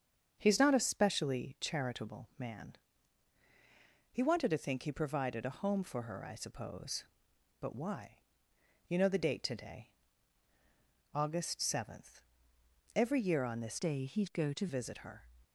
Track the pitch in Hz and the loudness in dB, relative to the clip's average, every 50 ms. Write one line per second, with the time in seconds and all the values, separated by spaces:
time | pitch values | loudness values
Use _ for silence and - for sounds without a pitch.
0 | _ _ _ _ _ _ _ _ - 208 196 202 196 190 180 170 - - - _ | _ _ _ _ _ _ _ _ 6 6 8 8 6 6 6 4 4 2 2 _
1 | 208 196 - - 160 135 131 123 123 139 131 _ - - - 151 131 123 120 - | 4 4 4 0 0 0 0 -2 -4 -8 -8 _ -6 -2 -2 0 0 -2 -2 -4
2 | 113 107 107 104 117 - _ - 127 117 110 98 - 131 - - _ _ _ _ | -8 -8 -8 -12 -14 -16 _ -8 -8 -8 -8 -10 -12 -14 -16 -18 _ _ _ _
3 | _ _ _ _ _ _ _ _ _ _ _ - - _ - - - _ _ _ | _ _ _ _ _ _ _ _ _ _ _ -20 -20 _ -20 -20 -20 _ _ _
4 | _ _ _ - 254 294 339 339 - 208 160 139 - 143 131 127 - 151 139 - | _ _ _ 0 2 4 4 4 4 2 2 0 0 -2 -2 -2 -2 -6 -2 -2
5 | 156 135 147 143 135 127 117 117 120 127 139 - - 202 202 196 185 - - 123 | -2 -2 0 0 0 0 -2 -2 -4 -4 -4 -2 -2 0 0 0 -2 -2 -4 -6
6 | 113 117 95 101 101 147 107 - - 107 - - 110 107 - 92 - - - - | -4 -4 -8 -8 -8 -8 -8 -8 -10 -10 -8 -8 -8 -8 -8 -10 -8 -8 -8 -8
7 | - _ _ _ _ _ _ _ _ _ _ _ - 123 - 117 156 196 196 127 | -10 _ _ _ _ _ _ _ _ _ _ _ -8 -6 -6 -6 -6 -6 -6 -8
8 | 101 - - _ _ _ _ _ _ _ _ _ _ _ _ _ _ _ 175 175 | -10 -16 -20 _ _ _ _ _ _ _ _ _ _ _ _ _ _ _ 4 4
9 | 190 196 185 185 160 151 120 - - - 120 - - - 85 - 113 _ _ _ | 6 6 4 4 2 2 0 0 -2 -4 -4 -6 -6 -12 -14 -14 -16 _ _ _
10 | _ _ _ _ _ _ _ _ _ _ _ _ _ _ _ _ _ _ _ _ | _ _ _ _ _ _ _ _ _ _ _ _ _ _ _ _ _ _ _ _
11 | _ _ - 147 151 151 156 175 165 - - - - - - 127 104 - - - | _ _ -2 -2 0 0 0 -2 -4 -4 -4 -2 -2 0 0 -2 -4 -4 -10 -16
12 | - - - - _ _ _ _ _ _ _ _ _ _ _ _ _ _ - 208 | -16 -20 -20 -20 _ _ _ _ _ _ _ _ _ _ _ _ _ _ 2 2
13 | 240 233 285 277 208 185 170 143 127 120 117 117 117 110 - - - 165 147 135 | 2 4 2 2 4 4 2 4 2 0 -2 -2 -4 -4 -4 -2 0 0 0 0
14 | 131 135 - 208 202 - _ 175 156 147 143 - 208 175 135 127 117 - 104 - | -2 -2 0 0 0 0 _ 0 0 0 0 -2 -2 -2 -2 -2 -2 -4 -10 -10
15 | - 110 107 110 - - - - - _ | -12 -14 -14 -14 -18 -20 -20 -20 -20 _